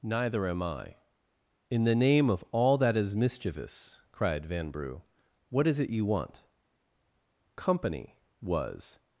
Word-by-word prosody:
"Neither 115 -3 -1
am 90 0 -2
I". 85 -1 -7 0.7
"In 115 -1 +1
the 115 0 +4
name 135 +2 +6
of 95 -3 -2
all 130 +4 +5
that 120 -4 +4
is 100 -2 0
mischievous," 120 - -3
cried 75 +1 -2
Vanbrugh, 75 -6 -7 0.5
"what 140 +5 +2
is 150 -2 +3
it 140 - -1
you 110 -2 0
want?" 105 -3 -3 1.1
"Company," 180 -1 -2 0.2
was - - -4
115 Hz, 130 wpm, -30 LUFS, 90-125 Hz, 1.1 s, name